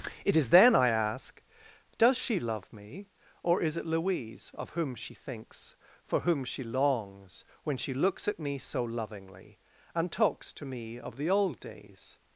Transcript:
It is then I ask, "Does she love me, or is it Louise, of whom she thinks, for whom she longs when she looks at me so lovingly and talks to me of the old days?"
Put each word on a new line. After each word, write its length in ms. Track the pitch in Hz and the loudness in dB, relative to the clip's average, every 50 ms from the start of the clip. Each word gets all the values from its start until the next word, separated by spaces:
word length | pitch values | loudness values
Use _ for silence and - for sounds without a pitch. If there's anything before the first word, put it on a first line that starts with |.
| - - - - - | -10 -10 -12 -2 0
It 100 | - 143 | 4 4
is 140 | 160 135 113 | 4 6 8
then 260 | 165 180 220 254 220 | 8 10 10 10 8
I 140 | 147 127 123 | 6 6 6
ask, 520 | 113 110 110 107 113 135 - - _ - _ _ _ - - - - - _ _ _ | 4 4 2 0 0 -4 -8 -12 _ -16 _ _ _ -20 -20 -20 -20 -20 _ _ _
"Does 200 | - 226 247 254 | 4 4 4 4
she 220 | - - - 233 160 | 2 0 0 0 0
love 320 | 123 113 110 107 - _ | 0 0 -2 -4 -6 _
me, 360 | - 104 104 104 120 185 202 _ _ _ _ - _ _ - | -14 -14 -12 -10 -12 -12 -12 _ _ _ _ -20 _ _ 2
or 180 | 175 170 - | 2 2 4
is 160 | 175 160 147 | 2 0 0
it 80 | 160 - | -2 -2
Louise, 640 | 160 160 165 165 190 185 151 117 110 113 107 - - - | -2 -2 0 0 0 -2 -2 -4 -8 -10 -12 -14 -12 -8
of 160 | - - - | -8 -8 -4
whom 240 | - 170 165 139 123 | -2 -2 -2 -2 -4
she 180 | - - - 117 | -6 -10 -12 -12
thinks, 640 | - - - 123 110 113 _ - - - - - _ _ - - _ _ | -12 -10 -8 -8 -8 -10 _ -12 -12 -12 -12 -14 _ _ -20 -20 _ _
for 160 | _ 190 139 | _ -2 0
whom 220 | 107 170 165 143 131 | 2 2 0 2 0
she 180 | - - - 123 | -4 -6 -6 -6
longs 840 | 117 117 131 139 143 135 117 104 98 98 98 98 95 - - - _ - _ _ | -4 0 2 2 2 2 0 -2 -8 -12 -16 -14 -12 -12 -14 -14 _ -20 _ _
when 140 | 156 139 | -4 -4
she 160 | 123 - 143 127 | -4 -4 -4 0
looks 340 | 131 156 196 - - - | 2 0 0 0 0 -4
at 120 | 208 208 - | -4 -4 -2
me 180 | 156 143 143 | -4 -4 -4
so 260 | 131 - - - 135 123 | -4 -6 -4 -2 -2 -2
lovingly 760 | 117 113 117 113 104 110 101 95 95 95 95 107 107 107 _ _ _ _ _ _ _ _ | -2 -2 -4 -4 -4 -8 -12 -12 -14 -16 -16 -18 -20 -20 _ _ _ _ _ _ _ _
and 180 | 170 165 175 | -2 -2 -2
talks 420 | - - 214 165 - - - - - | 2 2 2 2 2 -2 -16 -16 -12
to 120 | - 147 | -10 -8
me 340 | 135 131 120 117 113 113 120 | -6 -6 -6 -6 -8 -8 -8
of 180 | - 127 113 | -8 -10 -6
the 120 | 127 147 170 | -4 0 2
old 300 | 190 208 202 180 127 _ | 2 2 2 0 -2 _
days?" 580 | - 117 104 - - 110 98 - - - - _ _ _ _ | -10 -12 -12 -12 -16 -18 -18 -16 -16 -16 -16 _ _ _ _